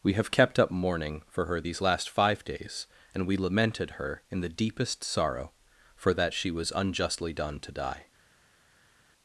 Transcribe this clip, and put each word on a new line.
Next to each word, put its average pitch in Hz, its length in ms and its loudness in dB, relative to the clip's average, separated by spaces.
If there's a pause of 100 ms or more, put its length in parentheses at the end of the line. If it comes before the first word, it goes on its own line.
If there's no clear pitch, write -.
We 101 100 4
have 104 180 0
kept - 260 6
up 113 140 4
mourning 82 560 -2
for - 180 -2
her 82 160 -2
these 85 220 -4
last 90 280 2
five 104 340 2
days - 440 -10 (260)
and 92 140 -2
we 98 80 4
lamented 95 560 0
her 73 380 -8
in 95 100 -2
the 85 180 -6
deepest 113 460 -2
sorrow 67 480 -2 (440)
for 92 180 2
that 87 200 2
she - 180 -2
was 82 220 -2
unjustly 87 600 0
done 76 260 -4
to - 120 -14
die. 67 340 -6 (1200)